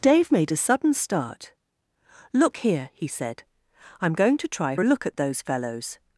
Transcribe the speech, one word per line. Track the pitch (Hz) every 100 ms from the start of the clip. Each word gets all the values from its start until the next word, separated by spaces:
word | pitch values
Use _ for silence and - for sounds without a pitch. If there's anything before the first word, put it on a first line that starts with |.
Dave | 262 320 339
made | 220 156
a | 156
sudden | - 247 311
start. | 277 - 180 117 - - _ _ _ _ _ _ - -
'Look | 254 311 -
here,' | 226 160 131
he | _ 147
said, | - 120 117 _ _ _ _ - -
'I'm | 175
going | 165 208 285
to | 320
try | - 147 135
a |
look | 226 277 180
at | -
those | 139 135
fellows! | - 131 120 117 - - _